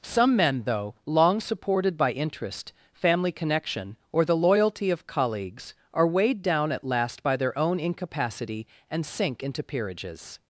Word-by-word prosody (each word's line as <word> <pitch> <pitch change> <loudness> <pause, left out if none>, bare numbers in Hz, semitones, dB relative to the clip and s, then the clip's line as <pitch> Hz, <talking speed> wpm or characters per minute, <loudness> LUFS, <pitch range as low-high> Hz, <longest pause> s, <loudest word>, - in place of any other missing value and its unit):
Some 245 +2 +4
men, 145 - +3
though 105 -1 -3
long 160 +6 +5
supported 195 -4 -1
by 155 0 +2
interest, 150 +3 -6 0.2
family 180 +1 +2
connection, 155 - -3
or 165 +1 +3
the 170 0 +3
loyalty 200 +3 +4
of 175 -3 -2
colleagues, 110 -9 -3 0.2
are 165 0 +4
weighed 195 +6 +2
down 155 -5 +1
at - - -4
last 120 -2 -1
by 135 -2 +1
their 130 0 -2
own 170 +4 +1
incapacity 140 - -4 0.2
and 160 0 -3
sink 135 -3 -3
into 135 +2 -5
peerages. 105 - -8
155 Hz, 155 wpm, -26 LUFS, 130-180 Hz, 0.2 s, long